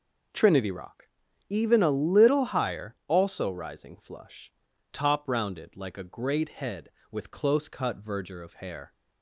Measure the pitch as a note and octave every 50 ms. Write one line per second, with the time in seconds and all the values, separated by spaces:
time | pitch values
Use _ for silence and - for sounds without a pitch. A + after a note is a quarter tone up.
0 | _ _ _ _ _ _ - - - G#3 E3 C#3 G#2+ G2+ F2+ E2+ C2+ - _ _
1 | _ _ _ _ _ _ _ _ _ _ G3 G#3+ A3+ G#3+ A#3 A3 F#3 D3+ C#3 C#3
2 | D3 E3 F#3 G3+ A3 A#3+ C#4 C#4+ B3+ A3+ - F3 B2 F#2+ F2+ D#2 E2 A2 - _
3 | _ - D3+ F#3 G3 G3 - - B2+ G2+ F#2 F2+ E2 D2+ D2 - - C2+ - -
4 | _ - D#2 - - - - - - - _ _ _ _ _ _ _ _ - -
5 | C#3+ D3 D3 C#3+ _ - B2 A#2 G#2+ G2+ F#2+ E2 E2 - _ F#2 F#2+ F#2+ - G2+
6 | F#2 F2+ - - A#2+ C3+ C#3+ D#3 D#3 - - - C#3+ B2 G2+ E2+ D2+ - _ _
7 | _ _ - G#2+ - - - - - C#3 D3 D3+ - - - - C3 B2 G2+ F#2
8 | G#2 G#2+ G2+ G2+ F#2 F2+ F#2 F2 E2+ E2+ - - G2 F#2 E2+ D2 C#2 - _ _
9 | _ _ _ _